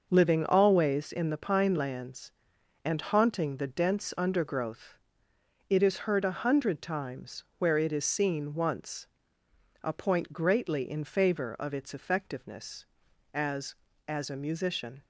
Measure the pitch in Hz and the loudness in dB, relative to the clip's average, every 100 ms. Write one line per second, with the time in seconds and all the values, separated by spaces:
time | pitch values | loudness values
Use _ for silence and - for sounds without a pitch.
0 | _ 180 170 160 - 190 208 185 151 139 | _ 4 6 4 4 6 8 6 4 0
1 | - - 160 151 - 196 196 170 139 127 | -2 -2 -2 -2 0 2 2 2 -2 -4
2 | 127 127 - _ _ _ _ _ 147 160 | -8 -14 -20 _ _ _ _ _ -4 -4
3 | - 208 233 208 147 135 139 - 175 202 | 2 4 4 2 -4 -2 -4 0 0 0
4 | - - 180 185 151 135 117 - - _ | -4 -4 0 0 -2 -2 -4 -8 -18 _
5 | _ _ _ _ _ _ _ 190 196 - | _ _ _ _ _ _ _ 4 4 2
6 | - 202 190 165 240 285 240 156 - 156 | 0 0 0 -2 2 4 2 -2 -4 -6
7 | 131 131 127 - _ _ 170 156 156 147 | -6 -10 -14 -18 _ _ 2 2 2 0
8 | - - 196 156 147 147 165 107 - - | -2 0 0 0 -4 -2 -2 -2 -8 -14
9 | - _ _ _ _ _ _ _ - - | -16 _ _ _ _ _ _ _ -8 -4
10 | - 180 - 151 165 226 - 151 127 151 | 0 0 -2 -2 2 2 0 -4 -2 -6
11 | 147 196 190 165 123 - 143 139 - 139 | -4 2 2 2 -6 -6 -6 -6 -8 -14
12 | - 190 _ 131 - 101 - - - _ | -4 -4 _ -10 -10 -14 -14 -16 -20 _
13 | _ _ _ 147 147 139 139 - _ _ | _ _ _ -6 -4 -4 -8 -16 _ _
14 | - 151 143 135 143 160 180 - 117 135 | -8 -6 -6 -6 -6 -4 -4 -4 -10 -14